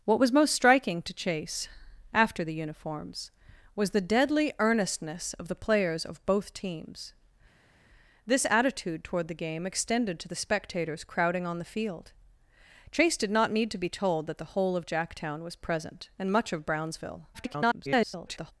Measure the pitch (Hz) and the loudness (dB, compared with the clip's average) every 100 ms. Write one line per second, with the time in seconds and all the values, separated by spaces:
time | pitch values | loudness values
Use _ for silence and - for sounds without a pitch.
0 | - 220 254 285 302 - 247 262 226 170 | 2 4 6 6 4 6 6 6 4 -6
1 | - - 196 156 165 - - - - - | -6 -6 -4 -4 -4 -8 -8 -12 -20 -20
2 | - 214 220 - 160 160 156 156 160 151 | 0 2 4 2 -4 -4 -6 -8 -8 -8
3 | - - - _ - - - - 202 208 | -10 -12 -14 _ -20 -20 -12 -2 0 0
4 | 180 220 277 302 302 - 214 226 185 - | 2 4 4 2 0 2 2 4 0 -2
5 | 160 170 - - 170 180 - 214 180 165 | -6 -8 -8 -10 -10 -8 2 2 4 -2
6 | - 160 - 202 - - 190 160 - - | -6 -6 0 0 0 -10 -8 -8 -12 -16
7 | - _ _ _ _ _ _ _ _ - | -16 _ _ _ _ _ _ _ _ -20
8 | _ _ - 262 - 220 262 - 185 160 | _ _ 0 2 4 4 4 0 -6 -8
9 | - 180 165 160 160 160 185 - - 233 | -4 -4 -4 -6 -6 -4 -4 -6 0 0
10 | 220 160 - 175 - 202 - 185 165 165 | 0 -4 -8 -8 -2 -2 0 -4 -4 -6
11 | - - 175 180 175 170 170 214 220 165 | -6 2 2 2 -2 -6 -6 -4 -4 -6
12 | - - - _ _ _ - - - - | -14 -20 -20 _ _ _ -20 -20 -6 2
13 | 339 - 208 220 220 220 226 196 175 - | 4 4 2 4 4 2 0 -2 -4 0
14 | 190 160 156 156 147 196 185 180 - 160 | 0 0 -2 -8 -4 0 2 0 0 -2
15 | 170 - 156 151 170 - - 165 156 - | -2 -6 -6 -6 -8 -10 -4 -2 -4 -14
16 | - - 190 208 - 170 151 156 160 160 | -18 -4 2 2 2 -6 -2 -2 -2 -6
17 | - 170 156 - - 147 233 233 135 - | -10 -12 -16 -12 -8 0 0 0 0 2
18 | - 180 - - 160 _ | 2 -4 -12 -12 -12 _